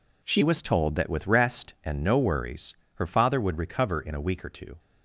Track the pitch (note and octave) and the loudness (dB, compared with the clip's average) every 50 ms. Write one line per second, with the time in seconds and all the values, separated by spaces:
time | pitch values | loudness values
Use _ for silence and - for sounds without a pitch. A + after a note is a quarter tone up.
0 | _ _ _ _ _ - - G#3+ E3 D#3+ D#3+ - - - A2 F2 D#2 D#2 D2 E2 | _ _ _ _ _ 0 2 4 4 4 2 0 0 0 2 2 2 2 0 0
1 | E2 - D#2+ D2+ - G2 A2 A#2+ A#2+ B2 - - - - - _ _ - D2 C#2+ | -2 -2 -2 -4 0 2 4 4 4 2 0 -6 -8 -10 -14 _ _ -4 -4 -2
2 | D2 F#2 A#2 C#3+ C3+ G2+ D#2 C2+ A#1+ A#1+ C2+ - - - - _ _ _ _ - | 0 2 2 4 2 2 0 0 -2 -6 -8 -10 -10 -12 -12 _ _ _ _ -6
3 | F2+ E2+ - A2+ A#2 C3 C3+ C3+ G#2+ F#2 E2 D#2+ E2 - - - C3 G2+ F2 D2+ | -6 0 2 2 2 4 2 0 0 0 -2 -2 -4 -4 -2 -4 -2 -2 -2 -4
4 | - D#2 D2+ D2 D2 F2+ F#2 - - D2+ - - - - - E2 _ _ _ _ | -4 -4 -6 -4 -2 -2 -2 -4 -6 -14 -14 -14 -14 -14 -16 -18 _ _ _ _